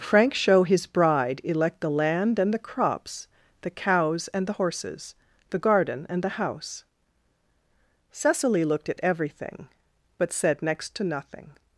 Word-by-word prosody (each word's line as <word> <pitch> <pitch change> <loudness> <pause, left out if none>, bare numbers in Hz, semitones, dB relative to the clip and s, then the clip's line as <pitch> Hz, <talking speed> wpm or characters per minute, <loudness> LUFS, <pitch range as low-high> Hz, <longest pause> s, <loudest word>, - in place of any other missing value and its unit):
Frank 220 +6 +5
show 190 -7 +6
his 185 -1 +2
bride 140 -7 +2
elect 165 0 -1
the 165 - -3
land 165 +10 +1
and 195 +2 +2
the 225 - -1
crops, - - -3 0.3
the 180 - -6
cows 170 -2 +1
and 190 -1 -1
the 210 - -3
horses, 185 -5 -5 0.4
the 190 - -2
garden 180 - +2
and 180 +1 -3
the 190 +1 -4
house. - - -6 1.3
Cecily 270 - +2
looked 150 -1 -2
at - - -5
everything, 165 -5 -4 0.5
but - - -1
said 150 - 0
next 155 -1 -4
to 215 - -4
nothing. 150 0 -8
175 Hz, 150 wpm, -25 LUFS, 155-195 Hz, 1.3 s, show